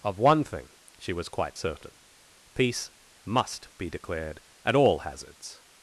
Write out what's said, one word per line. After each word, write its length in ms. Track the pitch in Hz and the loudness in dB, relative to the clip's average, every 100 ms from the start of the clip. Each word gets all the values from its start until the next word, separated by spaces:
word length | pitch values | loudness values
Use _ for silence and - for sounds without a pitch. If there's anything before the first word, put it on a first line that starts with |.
Of 140 | 104 95 | -4 4
one 260 | 127 156 | 6 6
thing 260 | - 82 62 - - - | 2 -8 -10 -20 -20 -12
she 160 | - | -6
was 160 | 87 82 | -4 -4
quite 300 | - 76 - | -4 -4 -2
certain; 340 | 92 73 - - - - - - - | -6 -6 -14 -20 -20 -20 -20 -20 -12
peace 340 | - 123 120 - _ - - | 0 0 0 -10 _ -20 -16
must 420 | - 123 - - - - | -2 0 0 -8 -14 -10
be 120 | 87 | -8
declared 500 | - - 82 80 - - - | -8 -6 -6 -6 -10 -18 -4
at 140 | - 131 | 2 6
all 220 | 127 78 | 6 4
hazards. 600 | 82 65 - - - - - - | -2 -12 -18 -18 -18 -18 -20 -20